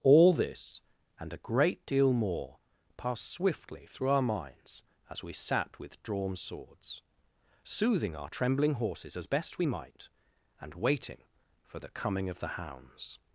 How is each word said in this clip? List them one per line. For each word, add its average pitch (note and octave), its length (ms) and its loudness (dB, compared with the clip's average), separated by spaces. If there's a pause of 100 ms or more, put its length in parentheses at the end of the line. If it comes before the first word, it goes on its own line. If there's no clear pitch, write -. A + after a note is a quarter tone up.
All D#3+ 300 10
this D#2+ 480 -2 (380)
and D#2+ 120 -6
a E2 60 -8
great C#3+ 480 0
deal C3+ 260 4
more F2 460 -2 (400)
passed - 340 -6
swiftly - 560 -4
through - 220 -4
our C#3 120 4
minds G2 600 -4 (300)
as - 120 -8
we E2+ 100 -10
sat - 460 -4
with - 260 -14
drawn G2 340 -2
swords, - 640 -10 (640)
soothing C#3 520 0
our D2 140 -8
trembling C3+ 480 2
horses G2 420 -4
as E2+ 80 -6
best - 320 -2
we F3+ 80 2
might, F#2 460 -4 (500)
and D2 140 -10
waiting A#2 460 -2 (440)
for - 160 -10
the - 80 -10
coming G2 400 -2
of F2 120 -6
the - 200 -6
hounds. C2+ 600 -12 (140)